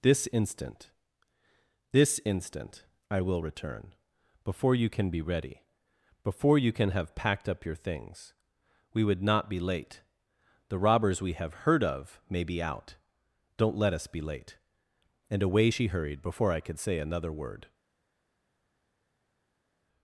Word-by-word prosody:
This 140 +2 +6
instant, 110 -4 -3 1.0
this 145 +2 +7
instant, 95 -4 -5 0.3
I 95 -2 +1
will 90 -2 -1
return, 80 0 -9 0.5
before 130 -1 +2
you 115 -2 +3
can 100 -3 -1
be 85 -1 -3
ready, 80 -5 -5 0.6
before 145 +1 +5
you 120 -5 +4
can 105 -4 +1
have 90 -4 -3
packed 100 -1 0
up 90 - -5
your 80 -2 -5
things, - - -9 0.6
we 110 -1 +3
would 100 -3 +2
not 105 +1 +3
be 90 -3 -3
late, 90 -2 -4 0.7
the 95 - -2
robbers 105 -3 +5
we 95 -3 -3
have - - -9
heard - - +6
of - - -4
may 85 -1 -1
be 85 0 -4
out, 80 -4 -6 0.6
don't 110 -1 +3
let 105 -2 +3
us - - -5
be 80 - -8
late. 75 -1 -9 0.7
And 100 0 -1
away 105 +4 +6
she 115 +1 +3
hurried 75 -7 -4
before - - 0
I - - -1
could - - -10
say - - -1
another 85 +2 -4
word. 75 0 -10
95 Hz, 145 wpm, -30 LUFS, 85-110 Hz, 1.0 s, this